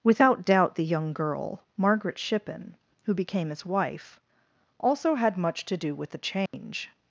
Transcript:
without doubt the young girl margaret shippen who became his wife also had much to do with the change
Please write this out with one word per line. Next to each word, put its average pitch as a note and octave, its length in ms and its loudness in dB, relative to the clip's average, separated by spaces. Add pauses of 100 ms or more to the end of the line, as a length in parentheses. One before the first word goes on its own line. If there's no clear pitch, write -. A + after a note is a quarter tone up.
without B3 400 6
doubt F#3+ 320 4
the E3 100 0
young D#3+ 280 -2
girl D3 500 -4 (140)
margaret G3+ 400 2
shippen F3+ 580 -6 (300)
who G#3+ 80 0
became F3 360 -2
his D3+ 160 -10
wife F3 540 -4 (600)
also C#4+ 340 2
had A3+ 240 2
much E3+ 260 -2
to F#3 140 -4
do D3+ 160 -4
with D3 160 -8
the - 80 -12
change - 760 -6 (180)